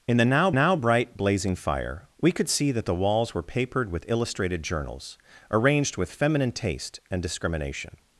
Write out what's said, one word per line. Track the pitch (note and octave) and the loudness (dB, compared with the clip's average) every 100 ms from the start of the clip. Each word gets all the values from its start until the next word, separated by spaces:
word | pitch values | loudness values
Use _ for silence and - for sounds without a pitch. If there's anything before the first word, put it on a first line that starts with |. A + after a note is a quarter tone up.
| - | 2
In | A#2+ | 4
the | |
now | A#2+ C#3 F#3+ | 6 4 4
now | C3+ D#3+ F#3 | 4 2 2
bright, | A#2 A#2 - - | 2 2 0 0
blazing | G2+ G2 G2 F2+ | 2 2 0 -2
fire | - C#2 A#1+ D2+ - - | -2 -2 -4 -8 -14 0
we | D#3+ | 2
could | F3+ F3+ | 2 -2
see | - C#3+ | 0 0
that | A#2 G2 | 0 -2
the | |
walls | F2 G2 A2 A#2 | 0 2 2 0
were | E2+ | -4
papered | D#2 B2 B2 C3 A2 | -4 -4 -2 -2 -2
with | E2+ - | -6 -2
illustrated | A2+ A#2 - F#2 F2 | -2 -2 -2 -2 -2
journals, | D2+ D#2+ C2 C2 - - _ - - | -4 -4 -4 -10 -14 -20 _ -20 -2
arranged | A2 C3 D3 C#3 - | 2 4 2 0 -2
with | F2+ | -4
feminine | - D3 D3+ B2+ | -2 0 2 0
taste | - G2 C2 - - _ | -2 -4 -4 -10 -16 _
and | F2+ | -4
discrimination. | F2 - F2 D#2+ C#2 C#2 - - _ | -4 -4 -4 -2 -4 -8 -12 -18 _